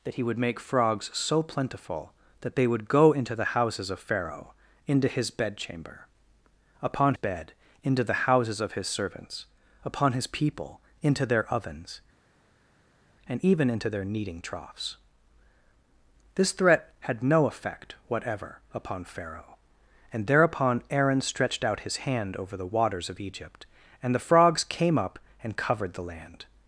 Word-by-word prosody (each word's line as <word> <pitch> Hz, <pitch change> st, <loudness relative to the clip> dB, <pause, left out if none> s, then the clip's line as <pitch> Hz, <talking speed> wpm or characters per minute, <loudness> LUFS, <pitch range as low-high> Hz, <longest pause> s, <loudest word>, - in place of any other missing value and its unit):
That -, -, -8 dB
he 130 Hz, -, -2 dB
would 115 Hz, -1 st, -2 dB
make 120 Hz, -1 st, -1 dB
frogs 110 Hz, -5 st, +1 dB
so 155 Hz, +1 st, +1 dB
plentiful 140 Hz, -6 st, -7 dB, 0.3 s
that -, -, -7 dB
they 130 Hz, -, +4 dB
would 115 Hz, -3 st, -1 dB
go 155 Hz, +2 st, +9 dB
into 125 Hz, -5 st, -2 dB
the 110 Hz, -, -1 dB
houses 115 Hz, -5 st, 0 dB
of 95 Hz, -, -6 dB
Pharaoh, -, -, -5 dB, 0.3 s
into 135 Hz, -2 st, +3 dB
his 125 Hz, -3 st, -2 dB
bedchamber, 105 Hz, -8 st, -7 dB, 0.7 s
upon 140 Hz, -1 st, +2 dB
bed, 90 Hz, -10 st, -6 dB, 0.3 s
into 130 Hz, -2 st, +2 dB
the -, -, 0 dB
houses 120 Hz, -5 st, +3 dB
of -, -, -3 dB
his -, -, -4 dB
servants, -, -, -5 dB, 0.4 s
upon 140 Hz, -3 st, +1 dB
his 130 Hz, -, -1 dB
people, 150 Hz, -1 st, -4 dB, 0.2 s
into 140 Hz, -3 st, +2 dB
their 120 Hz, -4 st, +2 dB
ovens, 85 Hz, -9 st, -6 dB, 1.3 s
and 125 Hz, +8 st, -4 dB
even 165 Hz, -9 st, +5 dB
into 115 Hz, -1 st, -2 dB
their 100 Hz, -2 st, -4 dB
kneading 100 Hz, -4 st, -6 dB
troughs, -, -, -8 dB, 1.4 s
This 190 Hz, 0 st, +3 dB
threat 180 Hz, -5 st, +5 dB
had 130 Hz, -4 st, -4 dB
no 150 Hz, +3 st, +5 dB
effect 115 Hz, -, -9 dB
whatever -, -, -5 dB
upon 90 Hz, -1 st, -8 dB
Pharaoh, -, -, -13 dB, 0.5 s
And 110 Hz, -3 st, -5 dB
thereupon 135 Hz, -4 st, +5 dB
Aaron 135 Hz, -2 st, +3 dB
stretched -, -, -1 dB
out -, -, 0 dB
his -, -, -3 dB
hand 115 Hz, -8 st, -3 dB
over 95 Hz, +1 st, -8 dB
the 95 Hz, +1 st, -9 dB
waters 105 Hz, -6 st, 0 dB
of 95 Hz, -, -13 dB
Egypt, 95 Hz, -2 st, -12 dB, 0.3 s
and 125 Hz, 0 st, 0 dB
the 125 Hz, -, -2 dB
frogs 170 Hz, -1 st, +8 dB
came 170 Hz, -3 st, +1 dB
up -, -, -3 dB, 0.2 s
and 110 Hz, -4 st, -7 dB
covered 100 Hz, -7 st, -2 dB
the 90 Hz, -, -9 dB
land. 85 Hz, -1 st, -14 dB
120 Hz, 155 wpm, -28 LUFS, 105-140 Hz, 1.4 s, go